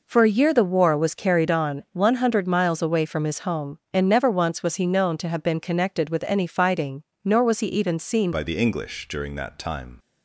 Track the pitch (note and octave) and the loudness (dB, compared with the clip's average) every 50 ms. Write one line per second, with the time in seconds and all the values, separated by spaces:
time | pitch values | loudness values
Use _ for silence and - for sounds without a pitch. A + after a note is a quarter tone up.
0 | _ _ - A#3 A3+ A3 G3 A3 C#4+ D#4 D#4 C4 G3+ F3 F3+ F#3 F3+ E3 D3+ D3 | _ _ 2 4 4 4 4 4 2 4 4 4 2 4 4 4 4 4 4 2
1 | D#3+ D#3 - - - F#3+ F3+ E3+ D#3+ D#3 E3 E3 D#3 D3 C#3+ C#3 - _ _ F3 | 0 -2 -2 -2 0 2 2 4 4 2 2 0 0 -2 -4 -6 -10 _ _ 0
2 | G3 A3 B3+ A#3+ B3+ B3 A3+ G#3 F3+ F3+ F3+ F3+ F3+ F3 E3 - E3 D#3 E3 E3 | 2 2 2 2 0 2 2 0 0 0 0 2 2 0 0 -2 -2 0 0 0
3 | D#3 D#3 - D#3+ D3+ D3+ D3 - - F#3+ E3+ D#3 D3 C#3+ D3+ _ _ _ - F#3+ | 0 -2 -2 -2 -2 -2 -4 -4 -4 -4 -4 -4 -4 -8 -10 _ _ _ 0 0
4 | F#3 F#3+ G3+ B3 C4+ B3+ G3 F3+ E3+ E3 E3 - - E3+ - - F3+ F3+ F#3 F#3+ | 2 4 4 4 4 2 2 2 0 0 -2 -2 -4 -4 -2 0 -2 0 2 2
5 | F#3+ F3+ D#3+ D#3+ - E3 E3+ D#3+ _ F3 D#3+ D#3+ - - E3+ F3 F3+ G3 _ - | 0 0 -2 -4 -4 -4 -6 -2 _ -2 -2 -2 -4 -2 -2 -2 -2 -2 _ -4
6 | D#3 D3+ E3 D#3+ - - G3 G3+ F3+ E3 - - F3+ F#3 F#3 E3 D3 C#3 C3+ C#3 | -2 -2 -2 -4 -2 -2 -2 -2 -2 -2 0 0 0 0 0 -2 -4 -6 -8 -12
7 | _ _ _ _ _ G3 G#3 A#3 B3 A#3 A3 - A3+ - - G#3 G#3 F#3 E3 D#3+ | _ _ _ _ _ 2 2 4 4 2 0 0 -2 -2 -2 -2 0 0 -2 -4
8 | - - - A3 G#3 F3 D#3+ D#2 D2+ D2+ D#2+ E2 A#2+ A#2 E2+ D2+ G#1+ - - - | -4 -2 0 0 0 0 -2 -2 -4 -2 0 2 2 0 0 -2 -6 -8 -12 -14
9 | - _ - D2 C#2+ C#2+ C#2+ C#2+ C2+ A1 - - - E2 D#2+ C#2+ B1 B1 A#1+ G#1+ | -12 _ -8 -6 -6 -6 -6 -8 -8 -10 -10 -10 -8 -6 -6 -6 -8 -12 -18 -20
10 | _ _ _ _ | _ _ _ _